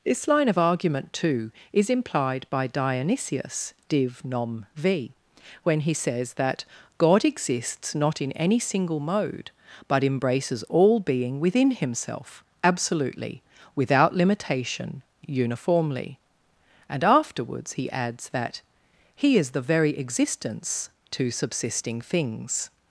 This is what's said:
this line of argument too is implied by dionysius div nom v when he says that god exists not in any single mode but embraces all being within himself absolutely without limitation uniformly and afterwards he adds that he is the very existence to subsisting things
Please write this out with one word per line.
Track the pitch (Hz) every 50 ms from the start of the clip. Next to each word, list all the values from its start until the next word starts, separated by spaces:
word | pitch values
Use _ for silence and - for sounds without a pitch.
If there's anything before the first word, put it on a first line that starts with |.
| _
this | - 254 - -
line | - 294 294 285 240
of | 180
argument | 175 170 170 180 165 - 170 147 135 - - -
too | - - 165 139 117 110 113 _ - - _
is | - 202 208 -
implied | 254 254 240 - - 151 135 131 131 131 - _
by | - 135 131
dionysius | 123 - 147 131 135 131 127 131 160 254 269 - - 156 127 - - - - - - _ _ _
div | _ 156 143 131 127 123 - -
nom | 131 127 120 120 117 117 110 101 _ _
v | 151 147 190 196 160 117 - - _ _ _ _ - - - - -
when | _ 175 156 156
he | 139 165 151
says | - - 151 120 120 127 120 -
that | - 135 131 131 - - _ - - - _ _
god | _ 170 160 180 220 -
exists | 311 - - - - 131 117 113 - - _ - - -
not | 151 147 151 156 -
in | 143 135
any | - - 160 180 226
single | 240 - - - 190 185 165 160 151
mode | 143 156 190 214 185 139 - - - - _ _ _ - - - -
but | _ 139 135 135
embraces | 139 135 131 131 131 127 135 135 - 131 107 -
all | - 151 165 185 208 233 226
being | 185 - 131 127 123 123 135 139
within | 156 185 - 254 269 277
himself | 247 - 156 127 117 - - - - - - - - - _ _ _ _ -
absolutely | 175 180 175 - - 180 160 139 123 - - 113 - - - _ _ _ - - - _
without | - 131 - 143 131 151 - -
limitation | 185 175 190 208 - - - 147 131 123 - - - - - 131 135 _ _ _ _
uniformly | - - 143 127 123 117 120 120 - - 175 170 160 151 135 127 - - 135 _ _ _ _ _ _ _ _ _ _ _ _ _ _ -
and | 139 135 156
afterwards | 196 254 302 302 - - - 120 - - 120 - - -
he | - 131 -
adds | - 131 123 120 120 - - -
that | - 131 117 - - - _ _ _ _ _ _ _ _ _ _ _
he | - - 285 262
is | 202 147 123
the | - 143
very | 123 131 165 160 160 151 147
existence | - 135 123 - - 277 294 - _ - - - - - - - - - - _ _ _ _
to | - - 131 123
subsisting | 117 - - 113 - - - 117 - - - 123 117 117
things | - - - 175 151 120 110 - 120 127 - - - - _ _ _ _